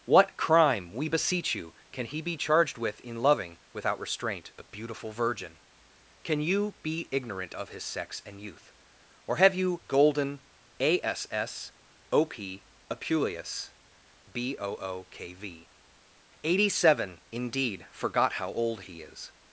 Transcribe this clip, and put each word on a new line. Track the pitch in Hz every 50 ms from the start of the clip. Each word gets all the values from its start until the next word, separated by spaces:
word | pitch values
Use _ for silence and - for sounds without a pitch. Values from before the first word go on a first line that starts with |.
| _
What | - 139 175 - - -
crime, | - - - 160 165 160 147 123 101 90 85 92
we | 120 156 151
beseech | 165 - - - 185 180 160 - -
you, | 101 82 85 - - - -
can | - 131 120
he | 113 147 156
be | 151 175 170
charged | 151 - - 151 165 165 143 -
with | 120 113 107 - -
in | - 120 117 117
loving, | 120 143 147 117 92 85 85 - - - -
without | 110 - 107 104 -
restraint, | 101 - - - 123 113 101 90 80 - -
a | - -
beautiful | - - 104 113 110 110 - - 110
virgin? | 107 113 117 117 120 92 92 82 80 - - _ _ - - - - - - - - _ -
Can | - 156 151
you | 147 165 190 202 208 208 - - -
be | 156 160 165 165 -
ignorant | - 139 127 117 101 95 92 87 -
of | 95 101 -
his | 98 95 -
sex | - - 95 87 - - - -
and | 107 101 101
youth? | 104 104 82 - - - - - - - - - - - - - -
Or | - 123
have | 123 185 196 175
you, | 185 185 185 175 170 - -
GOLDEN | 135 139 147 151 139 143 139 139 143 139 - _ _ - _ _ _ -
A | 135 151 170 175 -
S | 113 95 - - -
S, | 110 107 110 120 - - - - - - - - - - - - 123
O | 139 160
P | 156 - - 101 95 95 95 - - - - - _
APULEIUS. | - - - - 160 160 135 104 87 82 85 - - - - - - - _ - - - _ - - - _ - -
B | 120 123 127 139
O | - 101 101 104
O | - 92 95 92 92 92 -
K | - - 95 87 92
V. | 92 104 98 85 82 82 - - _ _ _ _ - _ _ _ - _ _ - - -
Eighty | 160 180 196 208 202 - - -
seven | 165 147 117 110 92 107 - _ _ -
indeed, | 120 123 120 113 135 135 120 98 87 - -
forgot | - - - 107 92 123 123 - -
how | - 98 92 -
old | 113 117 117 113 104 98
he | - 85 82
is? | 78 - - - - - - _ _ _